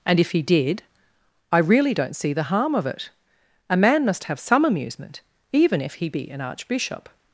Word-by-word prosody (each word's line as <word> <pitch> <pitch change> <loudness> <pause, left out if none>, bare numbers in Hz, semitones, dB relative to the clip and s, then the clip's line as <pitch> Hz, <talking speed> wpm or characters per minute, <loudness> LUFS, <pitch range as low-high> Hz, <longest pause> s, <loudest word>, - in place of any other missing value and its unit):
"And 175 -1 +3
if 170 - +2
he 170 - +1
did, 160 +2 +1 0.7
I 170 - +5
really 240 - +4
don't 180 - -3
see 150 -1 -3
the 155 -1 -3
harm 205 - 0
of - - -1
it. - - -8 0.6
A 185 - +1
man 245 +9 +5
must 195 -4 -1
have 150 -6 -6
some 245 - +3
amusement, 325 - -4 0.3
even 305 - +3
if 135 - -9
he 170 - -4
be 150 -2 -7
an 140 - -12
archbishop." 245 - -6
180 Hz, 195 wpm, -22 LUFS, 155-250 Hz, 0.7 s, I